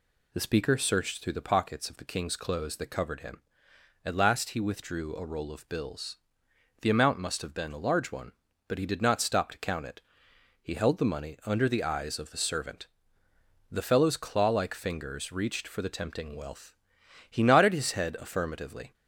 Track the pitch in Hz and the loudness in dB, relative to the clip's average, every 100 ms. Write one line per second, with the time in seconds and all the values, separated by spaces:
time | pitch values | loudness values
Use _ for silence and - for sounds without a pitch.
0 | _ _ _ - - 110 - 135 - 98 | _ _ _ -6 4 4 4 2 2 0
1 | - - - 85 - 95 - - - 80 | 0 -6 -6 -6 2 2 2 -10 -10 -12
2 | - 95 87 - - 85 78 - - - | -6 -4 -4 -4 -2 -2 -4 -6 -6 -4
3 | 82 78 - - _ _ _ - _ _ | -4 -6 -10 -14 _ _ _ -20 _ _
4 | - 90 101 120 - 117 104 98 - 85 | -4 4 4 4 -2 -2 -2 -2 -6 -6
5 | 78 - 82 78 76 76 - 85 71 - | -4 -6 -6 -4 -6 -8 -8 -6 -6 -10
6 | - - _ _ _ _ _ _ 110 110 | -12 -14 _ _ _ _ _ _ 4 6
7 | 135 92 90 - 80 78 80 73 101 170 | 4 2 -4 -4 -6 -6 -6 -4 0 0
8 | - 65 62 _ _ _ _ 95 95 92 | 0 -10 -12 _ _ _ _ -4 -2 2
9 | 117 113 - 101 - - - 87 67 - | 4 4 2 2 2 -6 -4 -4 -4 -12
10 | _ _ _ _ _ _ - 82 113 156 | _ _ _ _ _ _ -8 2 2 4
11 | 123 76 76 - - 107 127 120 80 73 | 0 0 -6 -10 -2 0 2 0 0 -2
12 | 73 - 78 - - 82 - - - _ | -4 -6 -8 -4 -2 -2 -6 -12 -18 _
13 | _ _ _ _ _ _ _ 95 - 127 | _ _ _ _ _ _ _ -6 2 4
14 | 160 139 - 104 104 113 92 - 95 82 | 4 0 -2 2 4 2 -2 -4 -4 -4
15 | 69 73 - 90 110 - - - 92 - | -6 -8 -6 -2 -2 -4 -6 -6 -4 -4
16 | 85 - 78 73 69 - - _ _ _ | -6 -6 -8 -8 -10 -12 -16 _ _ _
17 | _ - - - 117 139 202 170 - - | _ -20 -6 4 8 10 8 4 -2 -2
18 | 82 - - 95 82 76 71 62 123 _ | -2 -4 -4 -2 -2 -4 -10 -10 -16 _